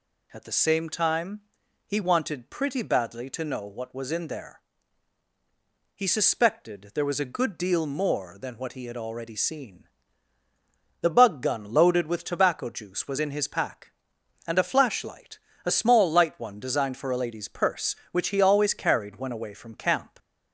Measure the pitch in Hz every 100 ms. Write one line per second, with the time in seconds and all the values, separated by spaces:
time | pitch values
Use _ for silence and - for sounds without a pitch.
0 | _ _ _ - - - 160 160 165 -
1 | 165 160 175 208 _ _ _ _ _ 208
2 | 185 170 156 139 120 - 277 262 151 135
3 | 117 113 131 - 156 123 104 101 127 131
4 | 131 170 160 110 85 - _ _ _ _
5 | _ _ _ _ _ _ _ _ _ _
6 | 190 220 - - 233 - - 101 101 -
7 | 143 139 131 123 247 160 185 175 156 147
8 | 196 117 92 98 127 113 127 131 120 120
9 | 113 117 117 107 - 156 120 87 _ _
10 | _ _ _ _ _ _ _ _ _ _
11 | 170 156 247 143 143 117 104 127 175 175
12 | 156 170 - 170 185 165 123 - 101 -
13 | - 139 151 143 143 175 139 - - _
14 | _ _ _ _ - 175 175 262 247 -
15 | - - _ - _ _ - - 226 240
16 | 180 165 165 - 110 101 127 139 135 127
17 | 135 127 123 113 - - - - - -
18 | _ 175 - 196 190 202 208 - 180 127
19 | 104 98 127 117 110 98 113 110 175 143
20 | - - _ _ _